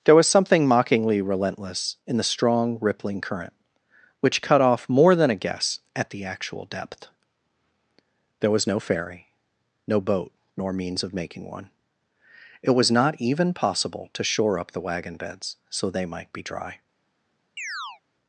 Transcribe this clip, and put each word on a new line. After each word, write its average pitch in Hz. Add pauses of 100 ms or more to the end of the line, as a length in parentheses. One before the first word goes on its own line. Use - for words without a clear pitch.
There 151
was 160
something 185
mockingly 113
relentless 95 (100)
in 127
the 107
strong 117
rippling 101
current, - (680)
which -
cut 147
off 127
more 147
than 165
a 110
guess 92 (180)
at 127
the 101
actual 95
depth. - (1300)
There 107
was 107
no 104
ferry, 87 (580)
no 107
boat 95 (260)
nor 95
means 92
of 95
making 92
one. 95 (960)
It 135
was 123
not 123
even 147
possible 95
to -
shore 107
up 87
the 92
wagon 87
beds 90 (120)
so -
they 92
might 85
be -
dry. 92 (1500)